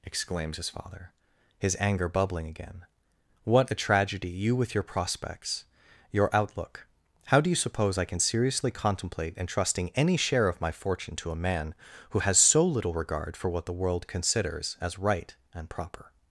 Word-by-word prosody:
exclaims 80 -2 -5
his 85 - -4
father, - - -15 0.5
his 95 -2 0
anger 100 -3 +1
bubbling 90 -2 -2
again. 90 +3 -15 0.6
"What 130 +4 +4
a - - 0
tragedy! 100 -3 +1
You 100 +7 -1
with 125 -3 -1
your - - 0
prospects! - - -5 0.5
Your 100 0 +3
outlook! 105 -1 -2 0.4
How 135 - +7
do 175 - +2
you 175 - +2
suppose 110 - 0
I 90 - 0
can 90 - -8
seriously 120 +7 +2
contemplate 90 -5 -4
entrusting 90 0 -1
any 170 +7 +3
share 130 -6 +3
of 90 +1 -6
my 85 -1 -2
fortune - - -6
to 85 - -6
a - - -6
man 85 -2 -3 0.4
who - - 0
has 95 -2 +3
so 155 - +10
little 115 - -1
regard 80 -1 -5
for 95 - -3
what 85 -1 -5
the 90 - -6
world 90 -1 -3
considers - - -1
as 90 +2 -6
right 100 -3 -2 0.2
and 85 -2 -12
proper? - - -12
95 Hz, 175 wpm, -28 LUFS, 85-105 Hz, 0.6 s, so